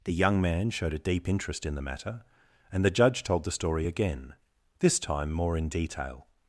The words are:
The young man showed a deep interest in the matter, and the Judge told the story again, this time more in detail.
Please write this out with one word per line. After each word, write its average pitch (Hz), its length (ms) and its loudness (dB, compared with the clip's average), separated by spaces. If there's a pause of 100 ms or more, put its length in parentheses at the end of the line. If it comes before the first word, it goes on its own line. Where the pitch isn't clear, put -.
The 90 100 -2
young 95 280 4
man 90 300 2
showed 80 240 -2
a 76 40 -6
deep 90 300 -2
interest 95 340 -4
in 76 120 -4
the 69 60 -6
matter, 82 440 -8 (460)
and 95 120 2
the 98 80 6
Judge 123 300 4
told 87 220 0
the 85 80 -4
story 80 360 0
again, 73 480 -2 (460)
this 175 180 2
time 73 340 -2
more 85 260 0
in 80 100 -2
detail. 73 600 -6 (200)